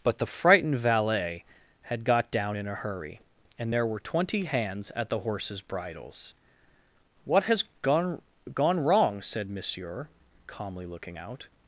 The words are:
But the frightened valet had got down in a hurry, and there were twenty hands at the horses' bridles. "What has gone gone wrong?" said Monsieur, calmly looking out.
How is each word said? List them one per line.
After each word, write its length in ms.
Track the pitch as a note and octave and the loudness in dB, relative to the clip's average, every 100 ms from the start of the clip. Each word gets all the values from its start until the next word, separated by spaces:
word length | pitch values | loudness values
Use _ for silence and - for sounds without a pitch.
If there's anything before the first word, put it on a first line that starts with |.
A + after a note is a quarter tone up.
But 140 | B2 - | 0 0
the 80 | |
frightened 500 | A2+ - E3+ F#3+ D3+ | -4 2 6 6 6
valet 680 | C3 A#2 A2+ G#2+ G#2+ E2+ E2+ - - _ _ - | 2 4 4 4 2 0 -6 -12 -20 _ _ -8
had 140 | A#2+ | -4
got 280 | A2+ A#2+ - | 2 2 2
down 260 | A2+ G#2 | -2 0
in 140 | G#2 G2+ | -2 -4
a 60 | |
hurry, 460 | G2+ G#2+ F#2+ D#2 - _ _ _ - | -4 -6 -6 -8 -12 _ _ _ -6
and 160 | A#2 | 0
there 140 | A#2 A#2 | 2 0
were 140 | G#2+ | -2
twenty 440 | - D#3+ F3+ G#3 | -2 0 0 -2
hands 480 | F3+ B2+ G#2 G2 G2 | 0 -2 -2 -4 -6
at 140 | - A2+ | -6 -2
the 120 | A2 | -2
horses' 420 | A2+ G2+ - G2+ | -2 -4 -6 -10
bridles. 720 | - F#2 F2+ D#2 A#1+ - - - _ _ _ _ _ _ _ _ | -6 -6 -6 -10 -14 -14 -16 -18 _ _ _ _ _ _ _ _
"What 200 | - F3 | 2 2
has 180 | G3 A3 - _ | 4 0 0 _
gone 400 | C3+ D#3 F3+ E3 _ _ - | 2 2 2 -6 _ _ -10
gone 260 | C3+ D3+ F3+ | 0 2 2
wrong?" 440 | C#3+ G#3 D3 G2+ | 4 4 4 0
said 280 | - A2+ G2+ | -6 -4 -4
Monsieur, 600 | G2 - - F2 F#2+ D#3 _ _ _ - | -4 -6 -6 -8 -8 -10 _ _ _ -18
calmly 380 | - G2+ F2+ | -10 -8 -6
looking 340 | F2 F2 F2 E2 | -8 -8 -10 -10
out. 300 | F2+ C#3 - _ | -10 -12 -16 _